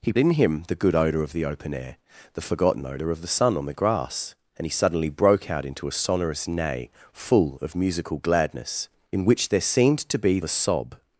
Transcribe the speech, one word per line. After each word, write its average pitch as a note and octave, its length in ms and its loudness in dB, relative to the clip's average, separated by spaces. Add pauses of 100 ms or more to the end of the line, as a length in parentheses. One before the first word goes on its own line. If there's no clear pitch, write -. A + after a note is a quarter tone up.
He A2+ 140 0
in D3 140 4
him F2+ 360 2
the F2 80 -2
good E2+ 200 2
odour D#2+ 260 2
of D2+ 120 -6
the E2 120 -2
open D2 280 -6
air, C2 240 -10 (360)
the - 80 -10
forgotten E2 460 0
odour C#2 240 -4
of E2 100 -4
the E2+ 60 -12
sun B2 280 2
on C#2+ 120 -4
the C#2+ 60 -8
grass. F#2+ 600 -2 (240)
And - 80 -6
he D#2+ 60 -4
suddenly E2 400 0
broke G2+ 400 4
out C#2 160 -4
into C#2 200 -8
a C#2 40 -4
sonorous F2 560 -2
neigh, D#2 420 -4 (240)
full D#2 480 2
of D2+ 140 -8
musical F2 420 -2
gladness, D#2 720 -2 (220)
in F#2+ 120 -2
which A#2 260 4
there G2 120 2
seemed C3+ 380 2
to - 180 -4
be F#2+ 260 2
a D#2 40 -6
sob. C2 480 -4 (240)